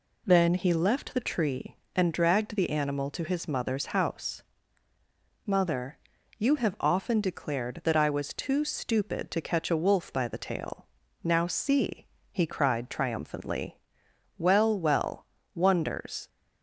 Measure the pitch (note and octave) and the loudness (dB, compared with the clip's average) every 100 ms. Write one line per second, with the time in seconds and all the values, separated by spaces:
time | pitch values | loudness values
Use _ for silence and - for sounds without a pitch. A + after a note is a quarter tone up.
0 | _ _ - F3 E3+ F3+ F3+ E3 F3+ C4 | _ _ 4 6 6 2 2 2 2 0
1 | - B3 - - D3+ B2+ - - _ - | -2 -4 -4 -2 -2 -2 -8 -16 _ 0
2 | F3 D#3+ E3+ G3 G#3+ G3+ F3+ D3+ C#3 C#3 | 0 2 2 2 0 -2 0 0 -2 -2
3 | C#3 - E3 F3 - C#3 B2 C3+ - G3+ | -4 -6 -4 -4 -2 -2 -2 -4 -2 -2
4 | E3 - - - _ _ _ _ _ _ | -2 -4 -10 -12 _ _ _ _ _ _
5 | _ _ _ _ - G3 F3 C3 B2+ - | _ _ _ _ -2 0 2 -2 -4 -12
6 | _ _ _ _ A3+ D4 A#3 - D3+ F3+ | _ _ _ _ 0 2 0 0 0 0
7 | - A3 G3 - - C#3+ A#2+ C#3 - D#3 | 0 0 0 -4 -4 -4 -4 -2 2 4
8 | D3+ C#3+ C#3+ - - C#4 D4+ - - A3 | 2 0 -4 -6 -2 0 0 -6 0 0
9 | - - - E3+ - E3 - D#3+ F3+ G3 | 0 -4 -4 -4 -2 -2 0 0 2 2
10 | - C3 A#2+ - - A#2 - - _ _ | 0 -4 -2 -4 -6 -6 -6 -10 _ _
11 | _ _ E3 E3+ F3 - - C#4 G#3+ - | _ _ 0 0 0 -4 0 2 0 -4
12 | - _ _ - E3 - C#3 A#2 B2 - | -18 _ _ -2 -2 2 0 0 -4 -4
13 | B2+ A2+ - - - C#2 D2 - _ _ | -2 -4 -6 -8 -4 -4 -4 -10 _ _
14 | _ _ _ - F3 G3+ A3 G#3 D#3+ C3+ | _ _ _ -2 2 4 4 2 2 2
15 | G1+ - _ _ _ - F#3 F3+ C3+ D#2+ | 0 -6 _ _ _ 0 2 2 0 -4
16 | - - - _ _ _ | -8 -14 -14 _ _ _